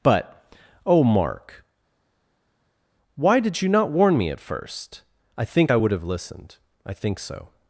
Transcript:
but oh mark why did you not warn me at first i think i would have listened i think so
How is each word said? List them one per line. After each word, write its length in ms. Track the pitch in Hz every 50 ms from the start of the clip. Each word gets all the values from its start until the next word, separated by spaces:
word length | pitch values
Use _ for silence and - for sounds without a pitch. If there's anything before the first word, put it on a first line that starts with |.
| _
but 520 | 139 110 87 - - - _ _ _ - - - _ _ _ _
oh 180 | - 175 170 139
mark 600 | 120 110 101 85 65 50 - _ - - - _ _ _ _ _ _ _ _ _ _ _ _ _ _ _ _ _ _ _ _ _ _ _ _ _ _ _ _ _ _ _
why 220 | 139 139 185 220 269
did 220 | 220 220 170 -
you 80 | 185 185
not 200 | 196 214 220 180
warn 280 | 147 165 202 196 175
me 120 | 123 92 78
at 100 | 69 -
first 640 | - - 80 - - - - - - - - - _ _ _ _ _ _ _
i 80 | - 117
think 260 | - - 170 165 143
i 80 | 127
would 160 | 117 110 104
have 140 | 101 87 85
listened 520 | 85 92 87 - - - - 92 92 - _ _ _ _ _ _
i 60 | -
think 260 | 95 _ - 107 95 -
so 320 | - - - - - - _ _ _